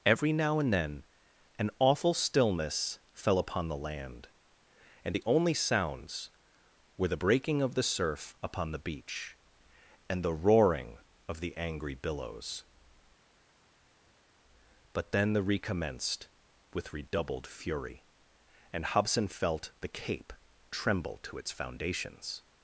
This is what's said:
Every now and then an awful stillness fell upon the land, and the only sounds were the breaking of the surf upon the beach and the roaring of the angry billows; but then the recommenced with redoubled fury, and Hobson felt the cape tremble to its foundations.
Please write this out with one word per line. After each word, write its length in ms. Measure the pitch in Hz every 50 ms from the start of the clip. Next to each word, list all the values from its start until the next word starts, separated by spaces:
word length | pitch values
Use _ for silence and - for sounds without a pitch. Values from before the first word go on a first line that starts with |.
| _
Every 300 | 104 113 - 151 151 156
now 240 | 156 156 151 151
and 160 | 156 147 127 101
then 300 | 90 80 76 73 71 - _ _ _ _ _ _ _ _ _ _ -
an 100 | 107 107 -
awful 380 | _ 131 131 143 - - 175 170
stillness 840 | - - - - 143 123 107 92 82 78 76 - - - - - - _ _ _
fell 240 | - - 110 95
upon 300 | 92 87 - - 95 85
the 100 | 80 78
land, 520 | 71 73 76 76 73 69 65 62 60 - - _ _ _ _ _ _ _ _ _ - - - - - _
and 80 | -
the 120 | 90 98 -
only 260 | 110 131 160 170 175
sounds 800 | 151 - - - 123 104 90 78 67 65 58 - - - - - _ _ _ _ _ _ _ _ _ _ _ _ _
were 140 | - 95 87
the 80 | 85
breaking 480 | 76 80 92 117 135 - 160 151 143
of 140 | 139 127 127
the 80 | 170 -
surf 520 | - - - 90 80 76 - - - - _ -
upon 280 | 80 - - 85 80
the 80 | 78 71
beach 580 | - 87 78 65 - - - - - - - _ _ - _ _ _ - - - - - - _ _ -
and 120 | 95 92
the 120 | 85 87 82
roaring 640 | 78 82 101 110 113 107 92 82 69 64 58 55 - - _ _ _ _ -
of 100 | 90 80
the 160 | 90 87 -
angry 400 | - 85 82 80 76 76 71 67
billows; 680 | 65 - 82 76 71 64 57 55 53 - - - - - _ _ - - - - - _ _ _ _ _ _ _ _ _ _ _ _ _ _ _ _ _ _ _ _ _ _ _ _ _ _ _ _ _ _ - - - _ - _ _ _ _
but 200 | 92 - - -
then 200 | 101 104 107 107
the 80 | 104
recommenced 840 | 95 98 101 98 - - 101 87 82 71 65 62 - - - - - - _ _ _ _ _ _ _ _ -
with 180 | 85 - - -
redoubled 540 | 76 71 - - - 73 71 67 65 67
fury, 560 | - - - - 90 80 73 65 60 - - _ _ _ _ _ _ _ _ _ _ _ - - -
and 140 | - 85 82
Hobson 420 | - - 107 104 - - 120 107
felt 440 | 95 - - 98 85 80 80 - - - _
the 80 | - 80
cape 420 | - - - - - - - - - - - _ _ _ - -
tremble 520 | - - - 117 101 92 76 - 53 - -
to 160 | - - 67
its 120 | - -
foundations. 920 | - - 67 65 62 62 78 87 90 - - - - - - - - - _ _ _ _